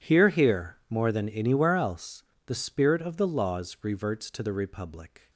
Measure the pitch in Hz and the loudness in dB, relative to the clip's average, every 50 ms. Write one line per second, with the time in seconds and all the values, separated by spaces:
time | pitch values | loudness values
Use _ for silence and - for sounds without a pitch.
0 | - - 156 165 196 208 151 165 147 120 101 87 87 87 - _ _ _ 113 110 | 2 4 6 6 6 6 6 4 4 4 4 2 -4 -10 -14 _ _ _ -2 0
1 | 113 113 104 107 104 107 104 110 110 120 131 139 156 165 180 185 156 101 87 82 | 0 0 0 0 -4 -4 -4 -2 0 0 2 2 2 2 2 2 0 -2 -4 -6
2 | - - - - _ _ _ _ _ - 123 - - - _ - 139 143 160 170 | -12 -16 -18 -18 _ _ _ _ _ -8 -8 -6 -6 -8 _ 2 2 2 2 2
3 | 165 175 165 170 202 185 160 135 101 92 90 90 87 - - _ - 107 104 90 | -2 -8 -2 -2 -2 0 0 0 0 0 -2 -4 -6 -8 -12 _ -6 -6 -4 -2
4 | 104 104 110 107 - - - - 110 107 98 98 98 95 - - 90 82 78 82 | -4 -4 -4 -4 -8 -14 -10 -6 -6 -4 -2 -4 -4 -6 -6 -12 -12 -12 -12 -16
5 | 82 - _ - _ _ _ | -18 -18 _ -20 _ _ _